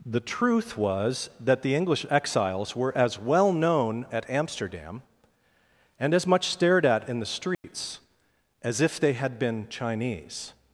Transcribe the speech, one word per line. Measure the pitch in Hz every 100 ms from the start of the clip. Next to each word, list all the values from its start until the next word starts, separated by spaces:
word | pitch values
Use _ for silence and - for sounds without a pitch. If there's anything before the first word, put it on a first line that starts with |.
The | 120 120
truth | - - 240 233 220 -
was | 104 95 110 127 - -
that | 120 131
the | 135
English | 143 180 147 -
exiles | 143 - 123 95 95 104
were | 120 131 135
as | 123 98
well | 110 165 202
known | 170 165 160 113 113 127
at | 113 -
Amsterdam, | 135 160 - 98 90 78 110 _ _ _ _ _ _ _ _ _ _
and | 135
as | 175
much | 180 185 -
stared | - 175 185
at | 147 110 117
in | 120
the |
streets, | 110 - 185 180 - - - - _ _ _ _ _ _
as | 117 113
if | 156 -
they | 151
had | 127 135 117
been | 123 113 101
Chinese. | - 120 110 123 92 71 - - - _